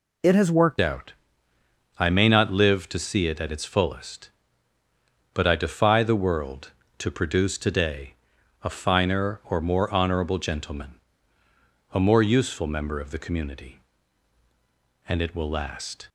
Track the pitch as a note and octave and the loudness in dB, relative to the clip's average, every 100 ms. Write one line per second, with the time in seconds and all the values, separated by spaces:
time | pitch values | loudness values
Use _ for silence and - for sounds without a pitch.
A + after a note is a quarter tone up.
0 | _ _ F3 F#3+ F#3 E3 E3 - E2 C2+ | _ _ 4 4 4 4 4 4 0 -2
1 | - - _ _ _ _ _ _ _ - | -12 -20 _ _ _ _ _ _ _ -2
2 | F2 F#2 A2 A2 G#2 F#2+ G#2 G2 - F2 | 2 4 6 4 2 4 4 4 -2 -8
3 | - G#2+ E2 D2+ D#2 D2+ - G#2 E2+ - | -4 -2 -2 -4 -6 -8 -2 0 0 -4
4 | - - - _ _ _ _ _ _ _ | -16 -18 -20 _ _ _ _ _ _ _
5 | _ _ _ - F2 E2 E2 - G#2+ A2 | _ _ _ 0 2 2 -2 0 2 4
6 | A2+ A2 F#2 D#2+ C2+ C2+ - _ _ _ | 2 0 0 -2 -4 -12 -18 _ _ _
7 | F2+ - E2 F#2 F#2+ - G#2 F2+ D#2+ C#2 | -8 -4 -2 0 0 -2 -2 0 -2 -6
8 | C#2 _ _ _ _ _ F2 - - F#2 | -14 _ _ _ _ _ -10 -4 2 2
9 | F#2 G2 G2+ G#2+ - F2 E2+ F#2 G#2 G2 | 2 0 -2 -6 -4 -2 0 0 0 0
10 | F#2 F2+ F2+ F#2+ - D#2 - D2 C2+ - | 2 0 -2 -4 -4 -6 -6 -12 -12 -18
11 | _ _ _ _ _ _ _ _ _ G2 | _ _ _ _ _ _ _ _ _ 0
12 | F#2+ A2+ G#2+ B2+ A#2+ - D#2 D2+ D2+ D2 | 4 4 4 2 0 -6 -6 -4 -6 -8
13 | D2 D#2 - E2+ D2 C2 C2 - _ _ | -8 -10 -6 -4 -6 -10 -18 -20 _ _
14 | _ _ _ _ _ _ _ _ _ _ | _ _ _ _ _ _ _ _ _ _
15 | - F2 E2 E2+ D2+ D2+ C#2 - - - | -6 -4 -2 -4 -6 -6 -8 -10 -14 -14
16 | - | -18